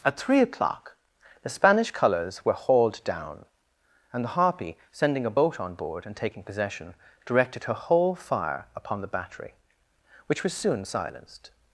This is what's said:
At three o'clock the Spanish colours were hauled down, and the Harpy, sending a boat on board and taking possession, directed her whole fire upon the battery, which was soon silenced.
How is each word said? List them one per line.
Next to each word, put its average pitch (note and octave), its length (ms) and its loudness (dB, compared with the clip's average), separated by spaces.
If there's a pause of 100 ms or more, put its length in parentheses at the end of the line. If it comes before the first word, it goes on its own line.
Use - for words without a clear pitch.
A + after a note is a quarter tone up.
At C#3+ 140 2
three C#4 220 2
o'clock - 560 0 (480)
the C#3 60 -6
Spanish G#3 420 4
colours F#2 560 0
were A2 80 4
hauled A#2 500 2
down, D#2 420 -6 (680)
and B2 100 -4
the A#2+ 60 -6
Harpy, F3 480 0 (160)
sending C#3 320 0
a G#2+ 100 -4
boat D3+ 260 2
on F2+ 140 -8
board E2 320 -8
and G#2 100 -12
taking G#2 280 -6
possession, G2 500 -6 (320)
directed B2 380 2
her A#2+ 100 -4
whole F3 420 2
fire E2 600 -4
upon - 260 -8
the G2 60 -8
battery, - 480 -10 (720)
which - 160 0
was F#3+ 100 -2
soon A#2+ 320 -2
silenced. - 680 -10 (220)